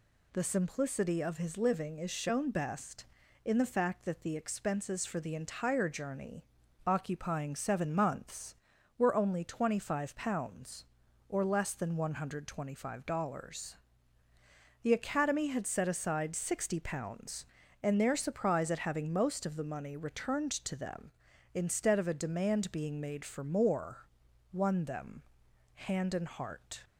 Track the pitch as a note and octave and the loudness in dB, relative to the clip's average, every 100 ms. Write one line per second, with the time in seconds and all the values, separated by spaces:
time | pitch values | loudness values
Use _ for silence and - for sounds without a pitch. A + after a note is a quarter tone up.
0 | _ _ _ F#3 F3+ G3 F3+ - C#4 - | _ _ _ -2 0 2 2 2 0 2
1 | F3+ E3+ D#3 D#3+ E3+ F3 A#3+ F3+ D3+ D#3 | 2 2 0 -2 -4 2 2 2 -4 -4
2 | F3+ - - A#3+ D4+ F#3 C#3 - - - | -6 -2 0 2 2 0 -2 -4 -10 -16
3 | - - - _ - A3 B3+ G3+ F3+ F#3 | -20 -20 -20 _ 2 2 4 2 0 0
4 | - D#3+ E3 D#3 - - G#3 G3+ - F#3 | -4 -2 -2 -4 -4 -4 0 -2 -2 -4
5 | - F3 D#3+ D#3 D#3+ - A#3 C4+ F3+ D3 | -2 -4 -4 -4 -6 -2 0 2 2 -2
6 | C#3+ C3+ - - - _ _ _ - F#3 | -8 -8 -10 -12 -16 _ _ _ 2 2
7 | - F3+ - D#3+ D3 C#3+ - G3 D#3+ E3 | 2 -4 0 0 -2 -2 2 2 4 4
8 | G3+ - - - - - _ _ _ - | 4 2 -8 -12 -14 -16 _ _ _ 4
9 | A#3+ - G3+ F3+ E3+ - A#3 G#3 - D3 | 4 6 2 0 -4 0 2 2 0 -2
10 | D3 - A#3 F#3 A#2+ - C3 - - _ | -2 -4 -2 0 -2 -10 -14 -14 -16 _
11 | _ _ _ G3 F#3+ G3+ G3+ - E3+ E3 | _ _ _ 0 4 2 0 -2 -2 0
12 | D#3 C#3 D3 D3 D3 - C#3 C3+ C3+ A#2+ | 0 -2 -4 -6 -8 -8 -8 -8 -8 -8
13 | C#3 E3 D3+ B2+ - - - - _ _ | -2 -2 -2 -6 -10 -12 -12 -14 _ _
14 | _ _ _ _ - - - _ A3+ A#3 | _ _ _ _ -20 -20 -20 _ 4 4
15 | - C#4+ D4 D4 D4 B3+ G3 - F3+ F3 | 4 2 4 2 2 0 0 0 0 0
16 | F3+ D#3 D#3 E3 - F4 - E3 - C#3+ | 0 0 -2 -4 -2 -2 -2 -4 -2 -4
17 | G2+ - - - - - - - G#3 G3+ | -6 -8 -12 -12 -14 -20 -20 -2 2 4
18 | A3+ C#4+ - - G3+ E3+ E3 D#3+ E3+ D#3 | 4 4 -2 0 2 4 2 0 0 -2
19 | D#3 E3+ C4 - D#3+ D3+ D3+ D3+ C#3+ C#3+ | 0 2 2 0 -6 -4 -4 -4 -6 -6
20 | D#3 - - C#4 D4 - - C#3 A#2 - | -6 -6 -2 0 0 -4 -6 -6 -6 -8
21 | - _ _ - _ F#3 F3 - A3 G3+ | -14 _ _ -20 _ -2 0 2 4 4
22 | F3 D#3 E3 E3 G3 G#3+ F#3+ D#3+ D3+ D3 | 2 0 0 2 2 2 0 -2 -2 -4
23 | D3 D3 - - C#3 F#3 A3+ C3+ E2 - | -4 -6 -8 -8 0 4 6 4 -2 -10
24 | - _ _ _ _ F3+ G3 F#3 D3 A2 | -18 _ _ _ _ 0 2 2 0 -6
25 | C2+ G#1 - - _ _ _ - - F#3 | -8 -14 -18 -20 _ _ _ -12 -2 0
26 | F#3 F3+ E3 - A#2 E2 _ - - | 0 0 -4 -6 -8 -8 _ -16 -16